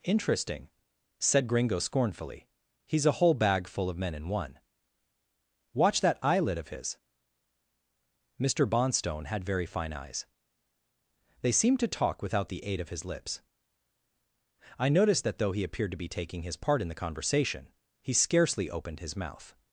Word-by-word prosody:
"Interesting," 205 Hz, +3 st, 0 dB, 0.5 s
said 140 Hz, -2 st, +5 dB
Gringo 120 Hz, -4 st, +2 dB
scornfully, 115 Hz, -, -2 dB, 0.4 s
"he's 155 Hz, -1 st, +1 dB
a 150 Hz, -, +4 dB
whole 170 Hz, -2 st, +6 dB
bag 95 Hz, -4 st, +2 dB
full 95 Hz, 0 st, -3 dB
of 90 Hz, -1 st, -5 dB
men 90 Hz, -4 st, -3 dB
in 75 Hz, +2 st, -9 dB
one. 90 Hz, -11 st, -4 dB, 1.2 s
Watch -, -, +4 dB
that -, -, +4 dB
eyelid -, -, +2 dB
of -, -, -9 dB
his." -, -, -6 dB, 1.4 s
Mister 135 Hz, -1 st, +3 dB
Bonstone 110 Hz, -9 st, +1 dB
had 105 Hz, -4 st, -5 dB
very 95 Hz, -3 st, -1 dB
fine 80 Hz, -1 st, -5 dB
eyes. 70 Hz, -1 st, -7 dB, 1.2 s
They 125 Hz, -, +2 dB
seemed 250 Hz, -, +5 dB
to 235 Hz, -, +3 dB
talk -, -, -1 dB
without 100 Hz, -2 st, -1 dB
the 90 Hz, -, -8 dB
aid 100 Hz, -2 st, -3 dB
of 90 Hz, -, -6 dB
his -, -, -7 dB
lips. -, -, -6 dB, 1.4 s
I 130 Hz, +2 st, +3 dB
noticed 195 Hz, +5 st, +5 dB
that -, -, -1 dB
though 105 Hz, -3 st, +1 dB
he 100 Hz, 0 st, -2 dB
appeared 100 Hz, +1 st, -4 dB
to 95 Hz, -, -7 dB
be 90 Hz, -, -7 dB
taking 85 Hz, 0 st, -7 dB
his 85 Hz, -2 st, -5 dB
part 145 Hz, -, +1 dB
in -, -, -3 dB
the 80 Hz, -, -8 dB
conversation, 90 Hz, -, -1 dB, 0.3 s
he 130 Hz, -, -4 dB
scarcely 170 Hz, +6 st, +4 dB
opened -, -, -8 dB
his -, -, -7 dB
mouth. -, -, -9 dB
100 Hz, 160 wpm, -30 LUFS, 90-135 Hz, 1.4 s, whole